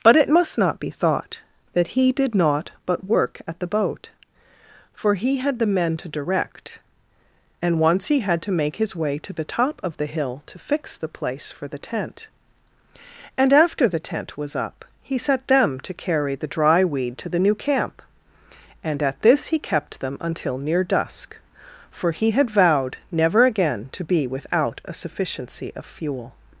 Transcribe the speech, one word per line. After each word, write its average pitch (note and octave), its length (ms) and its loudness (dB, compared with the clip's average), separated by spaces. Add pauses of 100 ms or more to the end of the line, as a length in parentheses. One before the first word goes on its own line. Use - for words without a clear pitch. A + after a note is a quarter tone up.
But A#3 120 8
it D#4 140 4
must E4+ 280 2
not F3+ 220 0
be D3+ 100 -6
thought - 520 -2 (320)
that F3 160 2
he C4 220 4
did C4 220 0
naught D#3+ 380 2 (140)
but F#3 200 -2
work F#3+ 420 0
at E3+ 120 -10
the F3 80 -4
boat; G3 420 -2 (840)
for G#3 200 0
he A#3+ 240 0
had B3+ 220 -2
the A3+ 80 2
men F3 300 2
to E3 120 -10
direct, - 720 -4 (840)
and E3+ 180 0
once E3 280 2
he D4 140 2
had F#3+ 200 0
to G#3 100 -6
make D3+ 260 0
his G#3+ 180 -4
way D3+ 240 -2
to - 140 -12
the D#3+ 120 -6
top - 380 -2
of E3+ 140 -6
the D3+ 100 -4
hill C#3 400 -4
to - 120 -18
fix - 380 -4
the D#3+ 100 -8
place C#3 440 -6
for - 160 -12
the C#3+ 100 -10
tent. - 500 -8 (1080)
And C4 160 4
after D4+ 340 6
the E3 120 0
tent - 380 -6
was D3 180 -6
up, A#2 300 -4 (160)
he - 160 -4
set C4 300 0
them G#3 340 4
to - 120 -10
carry D3 420 -2
the D3 120 -6
dry D#3+ 360 4
weed C3+ 360 -2
to - 100 -8
the E3+ 100 0
new G3+ 160 4
camp, B3 460 -2 (800)
and D3+ 200 -2
at C3+ 180 0
this C4 260 6
he D#4+ 120 0
kept - 400 -2
them C3+ 200 -4
until D#3+ 380 -2
near D#3 260 0
dusk; - 540 -2 (540)
for F3 200 -2
he A3 200 0
had A#3+ 180 2
vowed E3 480 4 (140)
never E3+ 340 4
again D3 460 0
to - 120 -10
be D#3 220 0
without C3 580 -2
a - 120 -10
sufficiency - 800 -8
of - 100 -10
fuel. C3 500 -8 (240)